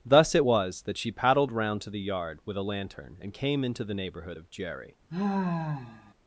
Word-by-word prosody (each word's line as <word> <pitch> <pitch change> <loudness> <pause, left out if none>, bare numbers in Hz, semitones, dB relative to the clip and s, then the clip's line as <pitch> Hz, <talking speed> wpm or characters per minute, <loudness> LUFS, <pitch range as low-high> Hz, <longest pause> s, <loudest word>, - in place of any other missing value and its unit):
Thus 155 +5 +9
it - - +6
was 110 -8 +2
that 100 - -6
she 115 - -2
paddled 130 +2 +4
round 105 -2 -1
to 105 - -10
the 105 0 -6
yard 90 -6 -5
with 105 -2 -7
a 100 - -2
lantern 100 -1 -7
and 100 +1 -11
came 140 0 0
into 120 0 -3
the 105 -1 -5
neighborhood 90 -3 -8
of 80 +2 -18
Jerry. - - -9
105 Hz, 190 wpm, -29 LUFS, 95-125 Hz, -, Thus